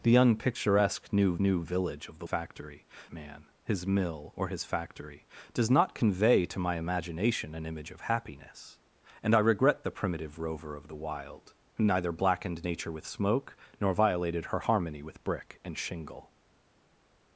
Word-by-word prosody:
The 115 0 +7
unpicturesque 110 -5 +4
new 100 -3 +4
new 95 -3 +3
village 90 -2 -3
of 80 - -18
the 85 - -8
factory 85 0 -7 0.2
man, 75 -2 -13 0.2
his 95 -4 -2
mill, 90 -6 -1
or - - -1
his - - -4
factory, - - -7 0.3
does 115 -1 +2
not 145 +9 +5
convey 105 -2 +4
to 90 - -7
my 90 -1 0
imagination 85 +2 -1
an 80 0 -7
image 80 -1 -8
of - - -12
happiness; 115 -11 -5 0.4
and 110 +1 +4
I - - +8
regret 115 +6 +4
the - - -4
primitive 80 -5 -4
rover 80 -2 -6
of 75 +1 -15
the 75 -1 -12
wild, 80 -1 -9 0.2
who 110 - +2
neither 90 -4 +3
blackened 90 -1 0
nature 85 -1 -4
with 80 -1 -10
smoke, 105 +7 -1 0.2
nor 95 -3 +2
violated 90 -5 +1
her - - 0
harmony 85 -10 0
with 80 +1 -14
brick - - -5
and - - -8
shingle. 80 -4 -7
90 Hz, 165 wpm, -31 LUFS, 80-105 Hz, 0.4 s, I